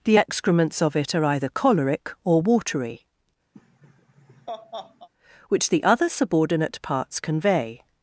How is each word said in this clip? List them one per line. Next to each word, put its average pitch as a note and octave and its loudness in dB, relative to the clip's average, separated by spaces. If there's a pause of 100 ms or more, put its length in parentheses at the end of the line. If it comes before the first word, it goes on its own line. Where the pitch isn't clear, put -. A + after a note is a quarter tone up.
The A3 6
excrements E3+ 2
of D#3 0
it D3 -2
are D#3+ 0
either C#3+ 0
choleric D#3 0 (100)
or E3 4
watery, D#3+ -2 (2500)
which - 0
the E3+ 0
other A#3 2
subordinate D#3+ -2
parts - -6
convey. D#3 -2 (200)